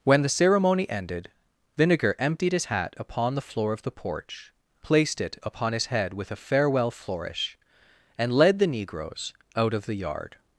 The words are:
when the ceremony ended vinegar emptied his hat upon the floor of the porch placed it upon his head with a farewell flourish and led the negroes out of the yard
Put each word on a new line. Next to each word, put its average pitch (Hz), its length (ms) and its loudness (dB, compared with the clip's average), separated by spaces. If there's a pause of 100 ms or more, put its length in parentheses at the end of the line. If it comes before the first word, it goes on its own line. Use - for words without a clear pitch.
when 143 200 6
the 139 60 0
ceremony 185 600 2
ended 90 400 -6 (480)
vinegar 156 400 4
emptied 165 360 -2
his 175 120 -2
hat 90 320 -4
upon 120 380 -4
the 139 80 -4
floor 107 320 -2
of 110 80 -8
the - 100 -6
porch - 600 -10 (300)
placed 156 380 2
it 87 240 -6
upon 113 300 -4
his 113 120 -4
head 101 280 -2
with 95 180 -8
a 101 40 -6
farewell 135 540 0
flourish - 680 -8 (600)
and 120 140 -2
led 175 280 6
the 196 80 4
negroes 95 680 -8 (220)
out 110 180 0
of 104 100 -4
the 110 120 -6
yard 80 420 -8 (220)